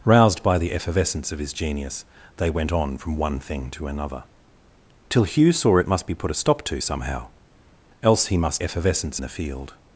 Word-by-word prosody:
Roused 110 -6 +7
by 90 -2 +3
the 85 0 -2
effervescence - - -1
of 80 - -7
his 75 -1 -5
genius, 75 -3 -5 0.3
they 85 - 0
went 80 0 -2
on 75 -6 -1
from 80 +3 -6
one 75 -3 -2
thing 65 -1 -8
to 75 - -8
another, 70 -2 -7 0.9
till - - +5
Hugh 155 +3 +5
saw 165 - +4
it 90 - +3
must 95 -2 0
be - - -4
put - - -4
a - - -5
stop - - +2
to - - -4
somehow, 65 -1 -4 0.7
else 110 0 +5
he 95 - +1
must 80 -2 0
effervescence - - -1
the 65 - -8
field. 70 -2 -9
80 Hz, 195 wpm, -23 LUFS, 70-90 Hz, 0.9 s, Roused